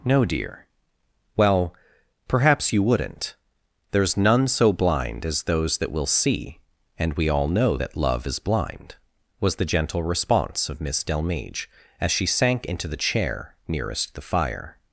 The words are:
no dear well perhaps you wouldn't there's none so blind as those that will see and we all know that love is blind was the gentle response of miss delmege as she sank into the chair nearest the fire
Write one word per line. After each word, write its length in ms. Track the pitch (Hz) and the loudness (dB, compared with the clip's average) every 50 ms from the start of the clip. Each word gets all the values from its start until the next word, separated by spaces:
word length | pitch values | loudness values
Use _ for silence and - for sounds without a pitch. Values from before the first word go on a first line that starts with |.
| - | 2
no 220 | 123 135 139 120 | 4 4 4 4
dear 420 | 87 80 65 50 50 - - - _ _ _ _ _ _ _ _ _ _ _ _ _ _ | 2 0 -4 -4 -6 -10 -16 -20 _ _ _ _ _ _ _ _ _ _ _ _ _ _
well 360 | - 104 101 98 92 90 85 - _ _ _ _ _ _ _ _ _ _ | 4 6 6 6 4 2 0 -6 _ _ _ _ _ _ _ _ _ _
perhaps 460 | - - 123 127 156 143 - - - - | 0 0 4 4 4 4 4 0 0 2
you 80 | 101 98 | 2 4
wouldn't 520 | 110 123 87 65 50 - - - - - _ _ _ _ _ _ _ _ _ _ _ | 4 2 2 0 -6 -8 -10 -12 -12 -12 _ _ _ _ _ _ _ _ _ _ _
there's 260 | - 101 98 90 - | 0 0 2 2 2
none 300 | 101 98 107 117 127 131 | 2 4 4 4 4 2
so 260 | 123 - - 120 110 92 | 0 2 4 4 4 4
blind 520 | - 92 87 80 67 62 57 57 57 - | 4 2 2 2 0 -2 -4 -6 -6 -6
as 180 | 80 76 - - | -4 -4 -4 -2
those 340 | - 85 80 80 80 - | 0 0 0 0 0 -2
that 140 | - - - | -4 -4 -4
will 140 | - 78 71 | -2 -4 -2
see 540 | - - - - 139 113 62 - - - - _ _ _ _ _ _ _ | 0 0 0 2 0 0 -2 -4 -10 -14 -20 _ _ _ _ _ _ _
and 160 | - 85 82 71 | -2 -2 -2 0
we 160 | 85 80 76 | 0 0 2
all 180 | 71 71 71 | 2 2 2
know 300 | 73 85 104 127 113 73 | 2 2 2 2 2 0
that 220 | 64 64 - - | 0 -4 -6 -4
love 280 | 80 73 65 62 60 60 | -2 0 0 0 0 -2
is 140 | 67 65 - | -6 -8 -4
blind 560 | _ 95 107 110 - 85 - - - - - _ _ _ _ _ _ _ _ _ | _ -2 0 0 -2 -4 -8 -14 -18 -20 -20 _ _ _ _ _ _ _ _ _
was 160 | 104 95 - | 0 0 0
the 80 | - 95 | 0 -2
gentle 380 | 80 - 80 78 73 - 87 82 | 0 0 0 0 0 -2 -4 -2
response 680 | 82 85 - - - 120 101 60 - - - - - | 0 -2 -2 0 2 2 2 2 -2 -4 -6 -6 -6
of 120 | 76 73 | -6 -6
miss 220 | 76 71 69 - - | -6 -4 -4 -4 -4
delmege 680 | - 78 78 78 87 87 71 55 - - - - _ _ - - _ _ _ | -2 -2 -2 0 -2 -2 -4 -6 -8 -10 -10 -12 _ _ -20 -20 _ _ _
as 100 | - 85 | -2 -2
she 140 | - - 92 | 0 -2 -2
sank 400 | - - - 127 123 127 123 - | -2 0 2 2 2 0 -2 -2
into 220 | - 90 - - | -6 -6 -4 -4
the 100 | 80 76 | -6 -6
chair 580 | - - - - 117 92 65 53 52 - - _ _ _ | -4 -4 -2 -2 0 -2 -2 -4 -6 -10 -16 _ _ _
nearest 480 | - 82 71 58 52 55 - - - _ | -6 -4 -4 -4 -6 -6 -6 -8 -8 _
the 60 | - | -16
fire 580 | - - - 87 78 64 53 50 - 82 - _ _ _ | -8 -2 -2 0 0 -2 -4 -8 -12 -16 -18 _ _ _